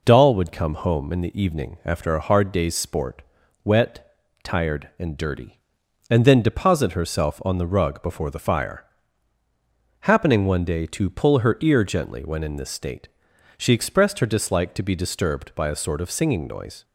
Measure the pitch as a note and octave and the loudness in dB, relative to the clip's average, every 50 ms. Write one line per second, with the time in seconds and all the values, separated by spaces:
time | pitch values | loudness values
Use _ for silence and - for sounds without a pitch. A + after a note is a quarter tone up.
0 | _ A2+ A#2 B2 C#3+ C#3+ A#2+ F#2+ F2+ E2 - - E2+ D#2 D#2 - - F#2+ E2 D2 | _ 8 8 8 8 6 4 2 -2 -4 -4 -4 -4 -4 -4 -2 -2 -2 -2 -2
1 | C#2 D2 E2+ F2+ F2 F2 - G2+ G2+ F2+ D#2 D#2 C2 - E2+ - _ - E2+ - | -4 -4 -4 -4 -4 -4 -4 -2 -4 -2 -2 -4 -8 -8 -10 -10 _ -6 -6 -4
2 | - E2 D#2+ D#2 - - G#2 G2+ G2+ F#2+ F#2+ F2+ E2+ E2+ - - - - - D#2+ | -2 -2 -2 -2 0 2 2 2 2 2 0 -2 -2 -2 -2 -4 -8 -4 -4 -4
3 | C2+ B1+ - - - _ _ _ _ _ _ _ _ G2+ G#2+ A2 A#2 - - - | -4 -6 -10 -16 -20 _ _ _ _ _ _ _ _ 2 4 4 2 0 -4 -20
4 | _ _ _ _ _ _ _ _ _ - - F2+ E2 D#2+ D2+ D2 - - _ - | _ _ _ _ _ _ _ _ _ -4 -2 -2 0 0 -2 -4 -8 -14 _ -8
5 | F#2 E2 D2 C#2 E2 D2+ C#2 - B1 - _ _ _ _ _ _ _ _ _ _ | -8 -8 -6 -6 -6 -6 -6 -8 -12 -18 _ _ _ _ _ _ _ _ _ _
6 | _ _ A#2+ A#2 A#2 C#3 C3+ B2+ G#2 A2 - - - F#3+ F3+ D3 C3+ F2+ - F2 | _ _ 2 6 8 8 6 6 4 2 -2 2 2 2 2 2 0 -2 -2 -4
7 | E2+ - - G2 D#2+ D2+ - - - F#2 F#2 F2+ F2 E2+ F#2+ G2 E2 C#2 C#2+ - | -4 -4 -2 -2 -2 -2 -4 -4 -4 -2 -2 -2 -2 0 0 0 0 0 -2 -6
8 | - E2+ - - D#2+ C#2+ - D#2 - - F2+ D2+ B1 G1+ - - _ _ _ _ | -8 -8 -6 -6 -8 -6 -6 -6 -2 -2 -2 -2 -2 -6 -10 -16 _ _ _ _
9 | _ _ _ _ _ _ _ _ _ _ _ _ _ _ _ _ _ _ _ _ | _ _ _ _ _ _ _ _ _ _ _ _ _ _ _ _ _ _ _ _
10 | - - G#3+ G#3+ - D#3 B2 G#2 G2 F#2+ F#2 F2+ F2 F2 E2+ E2 E2 - - - | 0 2 2 4 4 4 4 4 4 2 2 0 0 0 -2 -4 -4 -6 -4 -4
11 | G2+ F2 - - - D3 D3 B2+ G#2+ A#2+ G#2 - D#3 D#3 D3 B2 G2+ - - F2 | -4 -4 -2 0 2 4 4 4 2 0 0 2 2 2 2 2 2 0 -2 -4
12 | - - G#1 B1 D2 D2 D#2 D#2 D#2+ D2+ D2 C#2+ C2 - - - - C#2+ A#1+ - | -4 -6 -10 -12 -8 -6 -6 -6 -4 -6 -6 -8 -8 -10 -10 -10 -10 -10 -10 -10
13 | - _ _ _ _ _ _ _ _ _ _ _ - - B2 A2 - - _ F#3+ | -16 _ _ _ _ _ _ _ _ _ _ _ 2 2 2 2 0 -2 _ 2
14 | G3+ G3+ - - C3+ A2 A2+ G#2 - - F#2+ F2 F2+ F2+ - - G2 G2 F#2+ E2 | 2 2 2 -2 -2 0 0 -2 -2 0 0 -2 -2 -2 -6 -6 -4 -2 -2 -2
15 | F2+ - - - G2 D#2+ D2 C#2 - - _ - D#2 D2+ D2 - - F2 D#2 D2+ | -4 -6 -4 -4 -2 -2 -2 -4 -8 -12 _ -4 -4 -4 -4 -4 -4 -6 -4 -4
16 | F2 - - - E3 D#3+ B2 E2+ C#2+ A#1 G#1 G1+ G1+ G1+ - - _ _ | -6 -8 -4 -4 -2 -2 -2 -2 -4 -8 -10 -12 -12 -14 -16 -20 _ _